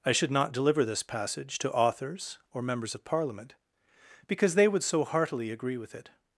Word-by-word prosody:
I - - +3
should 165 -5 +3
not 140 +1 +2
deliver 145 +4 +3
this 110 -2 -2
passage 70 -2 -5
to - - -2
authors 135 - 0
or 125 - -5
members 120 -3 -3
of - - -16
Parliament, 135 -7 -3 0.7
because 200 -3 +2
they 205 0 +9
would 195 -3 +1
so 160 -3 +2
heartily 155 -8 -1
agree 125 +3 -5
with 110 -3 -12
it. - - -15
135 Hz, 190 wpm, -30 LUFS, 115-160 Hz, 0.7 s, they